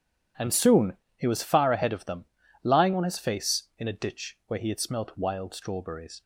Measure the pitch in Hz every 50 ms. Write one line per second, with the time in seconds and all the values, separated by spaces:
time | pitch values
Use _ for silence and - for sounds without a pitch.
0 | _ _ _ _ _ _ _ - 120 120 - - - 247 240 180 110 92 - _
1 | _ _ _ _ - 120 117 - - - - 151 143 135 120 110 90 - 107 101
2 | - - 87 87 - _ _ _ _ _ _ _ _ 120 131 151 180 185 185 180
3 | 175 180 - - - 127 104 - - - - - - _ _ _ 117 113 104 -
4 | - 104 - - - - - _ _ _ 110 98 113 110 104 - - - 127 113
5 | 107 - - 92 92 95 95 95 95 92 - - - - 95 92 90 - 82 80
6 | 82 78 - - _